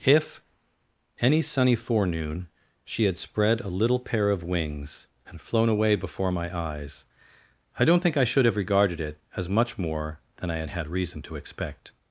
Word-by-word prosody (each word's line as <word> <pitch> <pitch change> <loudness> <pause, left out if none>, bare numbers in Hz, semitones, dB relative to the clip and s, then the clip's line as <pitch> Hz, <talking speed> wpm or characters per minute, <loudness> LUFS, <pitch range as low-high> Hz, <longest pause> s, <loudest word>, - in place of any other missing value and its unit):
If, 150 +3 +4 0.8
any 150 +7 +4
sunny 125 -4 +4
forenoon, 90 -8 -1 0.4
she 115 - -2
had 95 -4 +2
spread 110 +4 +1
a 105 - -8
little 110 +7 +2
pair 110 -4 0
of 100 -4 0
wings 75 -5 -4 0.2
and - - -14
flown 115 0 +2
away 110 -1 +4
before 95 0 -3
my 85 0 -3
eyes, 75 -4 -6 0.7
I - - +4
don't 175 +2 +6
think 175 -5 +1
I 135 - +5
should 125 +2 +4
have 115 -2 +3
regarded 100 -3 +2
it 75 -1 -5 0.2
as 90 - -2
much 115 +5 +1
more 80 -3 -4 0.2
than 90 - -5
I 85 - -2
had 80 -2 -5
had 85 -4 -4
reason 90 +1 -3
to - - -10
expect. - - -8
95 Hz, 180 wpm, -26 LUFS, 85-115 Hz, 0.8 s, don't